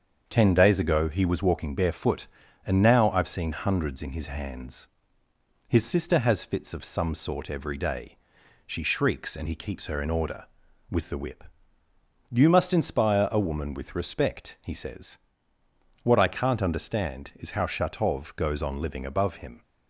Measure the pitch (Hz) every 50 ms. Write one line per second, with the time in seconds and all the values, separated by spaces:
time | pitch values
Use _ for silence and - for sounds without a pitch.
0 | _ _ _ _ _ _ - 120 110 98 87 80 92 104 - 87 85 80 78 78
1 | 80 80 73 92 95 85 90 85 98 92 85 - - 73 69 98 92 85 - -
2 | - 123 82 - - - _ - - _ _ _ _ - 95 95 101 113 123 123
3 | 110 101 87 92 90 - - 95 82 82 78 - - 104 98 90 80 73 65 64
4 | 78 67 67 78 73 73 71 73 71 67 65 64 64 64 - - - _ _ _
5 | _ _ _ _ _ _ _ _ _ _ _ _ _ _ - 117 - - - 170
6 | - - 180 143 113 123 107 - - _ - - - - - 76 - - - 101
7 | 85 82 78 - - - 71 71 73 - 73 69 69 76 71 71 87 80 65 62
8 | 60 - _ _ _ _ _ _ _ _ _ _ _ - - 87 78 - - -
9 | 139 127 76 - - - - - - - 80 - - 107 92 - - - 78 73
10 | 71 76 82 82 80 76 - - - _ _ _ _ _ _ _ _ _ - 85
11 | - - - 69 69 65 - _ - - - _ _ _ _ _ _ _ _ _
12 | _ _ _ _ _ _ 120 120 143 165 175 185 175 - 190 170 147 - - -
13 | 110 107 104 101 101 - 117 107 101 82 76 76 73 73 69 67 67 - - 87
14 | 85 - - - 147 - - - - - - _ _ - 73 - - 65 - -
15 | - - - _ _ _ _ _ _ _ _ _ _ _ _ _ _ _ _ _
16 | _ 117 120 110 95 90 - - 123 131 127 107 101 90 78 78 - - - 107
17 | 95 76 65 67 69 - _ - - - - - 92 - - - 87 76 - -
18 | 110 95 73 67 71 - - - 82 76 76 71 76 71 67 71 78 78 69 69
19 | 65 67 67 95 98 101 - - - 64 60 60 _ _ _ _ _